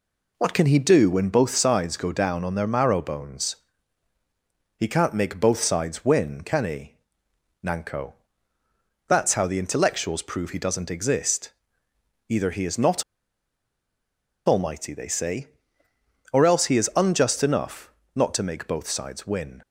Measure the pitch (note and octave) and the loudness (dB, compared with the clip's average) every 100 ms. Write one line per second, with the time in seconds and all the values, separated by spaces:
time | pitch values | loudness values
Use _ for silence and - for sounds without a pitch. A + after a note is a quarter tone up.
0 | _ _ _ _ A#3+ - D3+ C#3+ C3 F3+ | _ _ _ _ 0 4 4 4 8 8
1 | G2+ F#2 F#2+ A2+ B2+ - C3 A2 E2+ - | 8 4 4 4 4 2 2 2 -2 -4
2 | F2+ E2+ F#2+ F2 F2+ G2 G#2 A#2+ C3+ F#2 | -4 0 0 0 -4 -2 -2 2 2 0
3 | D#2 D2 C#2+ C2+ - - _ _ _ _ | -2 -8 -10 -8 -8 -8 _ _ _ _
4 | _ _ _ _ _ _ _ _ A2+ D#3 | _ _ _ _ _ _ _ _ 0 2
5 | E3+ G#2+ G2 F#2 A2 A2+ - F2 E2 D#2+ | 2 2 -2 4 2 4 0 -2 -2 -2
6 | B2 D3+ D2+ C#2+ - D#3 G2+ D2 C#2 _ | 2 2 0 -8 -2 -2 -2 -6 -10 _
7 | _ _ _ _ _ _ F2+ E2+ D#2+ D2 | _ _ _ _ _ _ -6 -6 -6 -10
8 | C2 _ _ _ _ _ _ _ _ _ | -10 _ _ _ _ _ _ _ _ _
9 | _ F3+ - - F#2 F#2+ F#2 C#3+ F#3 - | _ 0 2 0 0 -2 -2 0 0 -2
10 | - E2 - F#2+ F2 F2+ F#2 F2+ F2+ E2+ | -6 -6 -6 -8 -6 -6 -4 -4 -6 -6
11 | A2 G#2+ - - - _ _ _ _ _ | -2 -2 -2 -6 -8 _ _ _ _ _
12 | _ _ _ A2+ F#2+ F2+ F2+ G2 C#3+ F3 | _ _ _ -2 -2 -2 -4 0 0 0
13 | - _ _ _ _ _ _ _ _ _ | -10 _ _ _ _ _ _ _ _ _
14 | _ _ _ _ - A2 E2+ D2+ - D2 | _ _ _ _ 0 2 0 -6 -12 -10
15 | B1 - E2+ G2+ C#3 _ _ _ _ _ | -8 -4 -4 -6 -8 _ _ _ _ _
16 | _ _ _ C3+ E3 E3+ - B2 G#2 - | _ _ _ 4 4 4 2 0 2 2
17 | F#3+ E3+ B2+ - C#3+ B2 C2 - - _ | 2 2 0 2 0 0 -4 -12 -20 _
18 | _ C3 B2+ - F#2+ D#2+ - E2 - - | _ -2 -2 0 -4 -6 -6 -6 -4 -8
19 | C2+ C2 - G2+ D2 B1+ _ | -8 -12 -6 -6 -6 -14 _